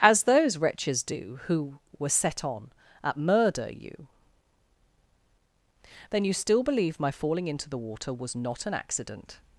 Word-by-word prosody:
"As 210 0 +10
those 265 - +6
wretches 150 -4 0
do 125 +3 -8
who 145 -5 -2 0.2
were 145 -1 -3
set - - +3
on - - -6 0.3
at - - -1
murder 195 +7 +3
you!" - - -16 2.0
"Then 210 -2 +1
you 195 - +2
still 215 +6 +3
believe 205 - 0
my 140 -1 0
falling 160 +4 -2
into 150 0 -5
the 135 -3 -7
water 115 +3 -7
was 125 -1 -7
not 120 0 -5
an - - -3
accident?" - - -6
155 Hz, 150 wpm, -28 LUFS, 140-210 Hz, 2.0 s, As